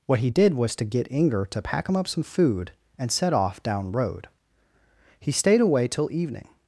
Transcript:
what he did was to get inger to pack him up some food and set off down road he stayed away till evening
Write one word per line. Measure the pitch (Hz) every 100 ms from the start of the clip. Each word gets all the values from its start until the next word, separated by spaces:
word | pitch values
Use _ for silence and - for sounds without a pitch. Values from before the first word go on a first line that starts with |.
what | - 127
he | 127
did | 117 202
was | 131 117 -
to |
get | 110 120 117
inger | 139 165 107 98
to | 110
pack | - 143 -
him | 190
up | 180
some | -
food | 151 - 160 95 87 _ _ -
and | 123
set | - 180
off | 135 92 -
down | 113 101 95
road | 110 113 87 - _ _ _ _ _ _ _ _ _
he | -
stayed | - 196 226
away | 220 135 120
till | - 151
evening | 156 170 104 - _